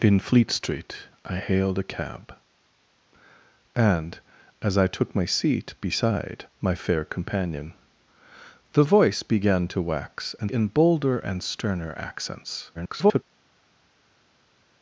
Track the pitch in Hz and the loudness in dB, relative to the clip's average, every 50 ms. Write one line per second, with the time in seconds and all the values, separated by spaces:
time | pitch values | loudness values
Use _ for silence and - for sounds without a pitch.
0 | - 104 101 95 - - 127 123 113 - - - - - 78 71 78 - - - | 6 6 4 4 2 4 4 4 4 4 -2 -6 -4 -4 -6 -6 -8 -12 -16 -18
1 | - - _ _ _ - 95 92 - - 95 95 95 98 92 98 95 - - - | -18 -20 _ _ _ -6 -6 -6 -2 0 0 2 2 0 0 -2 -6 -6 -8 -8
2 | 78 71 - - 101 - - _ _ _ _ _ _ _ _ _ _ _ _ _ | -8 -8 -10 -14 -16 -20 -20 _ _ _ _ _ _ _ _ _ _ _ _ _
3 | _ _ _ _ _ - - _ _ _ _ _ _ _ _ 123 113 107 92 82 | _ _ _ _ _ -20 -20 _ _ _ _ _ _ _ _ 2 4 4 2 2
4 | 80 82 - - _ _ _ _ - _ _ _ - 104 92 98 95 95 - - | -2 -8 -12 -16 _ _ _ _ -20 _ _ _ -4 0 2 2 2 2 2 -2
5 | 120 - - 104 87 - - - - 156 127 98 - - - _ - 90 - - | -4 -2 0 -2 -2 -2 -2 -2 0 0 0 -2 -4 -8 -12 _ -6 -4 -2 0
6 | - 113 107 85 - - - - - _ _ _ - 95 90 - - - 87 80 | 0 0 0 -2 -4 -6 -10 -14 -16 _ _ _ -2 -2 -2 -2 0 0 0 0
7 | 78 _ - 95 85 - - 98 92 87 80 71 73 82 - _ _ _ _ _ | -2 _ -6 -6 -6 -4 -4 -2 -2 -2 -4 -6 -8 -10 -14 _ _ _ _ _
8 | _ _ _ _ _ - - - - - - _ _ _ - 147 147 147 190 214 | _ _ _ _ _ -20 -20 -20 -20 -20 -20 _ _ _ 4 4 4 6 6 6
9 | 170 107 98 - - - 113 104 95 101 95 90 87 87 - 98 85 85 80 69 | 6 4 2 -2 -2 0 0 2 4 4 4 2 2 0 -2 -2 -2 0 -2 -4
10 | 69 - _ - - - - - 110 101 - 120 110 104 - 151 165 170 170 151 | -4 -8 _ -12 -12 -12 -8 -6 -6 -2 0 0 0 2 4 4 4 6 4 2
11 | 143 135 127 - - 110 95 92 - - - - - 107 95 87 82 80 - - | 2 0 0 0 -2 -4 -4 -4 -6 -8 -8 -4 -2 -2 -2 -2 -4 -6 -8 -8
12 | - - - - - - - - - - - - - - _ 85 85 - - - | -10 -10 -10 -10 -10 -10 -10 -12 -12 -14 -14 -14 -14 -14 _ -10 -10 -10 -6 2
13 | 165 202 - - - _ _ _ _ _ _ _ _ _ _ _ _ _ _ _ | 2 4 4 2 -4 _ _ _ _ _ _ _ _ _ _ _ _ _ _ _
14 | _ _ _ _ _ _ _ _ _ _ _ _ _ _ _ _ | _ _ _ _ _ _ _ _ _ _ _ _ _ _ _ _